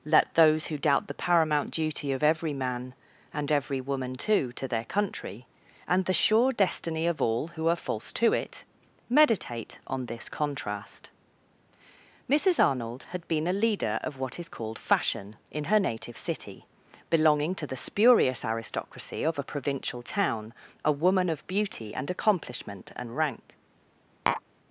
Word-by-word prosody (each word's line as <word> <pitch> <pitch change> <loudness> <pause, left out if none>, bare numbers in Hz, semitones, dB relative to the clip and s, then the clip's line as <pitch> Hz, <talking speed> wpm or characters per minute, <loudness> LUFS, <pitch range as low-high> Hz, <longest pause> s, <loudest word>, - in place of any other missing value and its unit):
Let 155 +1 +4
those 155 -1 +5
who 150 -2 -4
doubt 140 -1 +2
the 145 - -5
paramount 155 -3 +2
duty 155 -3 -1
of 135 +1 -2
every 155 0 +2
man 125 -1 -4 0.4
and 150 0 -3
every 140 -2 +1
woman, 130 -1 -3
too, 140 - +1
to 135 - -4
their 115 -2 -2
country, 130 - -3 0.4
and 180 +3 +2
the 185 - +1
sure 230 +7 +5
destiny 165 -6 0
of 170 -2 0
all 115 +8 +1
who 160 -1 -3
are 170 - +4
false 110 -9 -4
to 230 0 +4
it, - - -3 0.4
meditate 225 - +2
on 130 -2 -4
this 115 0 -5
contrast. 145 0 -4 1.2
Missus 320 +5 +3
Arnold 120 -2 +1
had 180 -2 -6
been 155 -1 0
a 180 - +1
leader 200 - +1
of 145 - -5
what 130 +3 -4
is 170 -1 -6
called 110 -1 -6
fashion, 100 +2 0
in 150 0 -4
her 215 +7 +4
native 120 - -3
city, - - -5 0.5
belonging 155 0 +4
to 150 - -4
the 130 - -5
spurious 205 - +4
aristocracy 115 0 -3
of 160 0 0
a 140 - -1
provincial 135 -3 -3
town 115 - -1 0.3
a 150 - +4
woman 180 +5 +3
of 155 -2 -3
beauty 185 - -2
and 130 - -4
accomplishment 160 - -2
and 120 -1 -7
rank. 150 -5 -2
150 Hz, 155 wpm, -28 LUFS, 125-175 Hz, 1.2 s, those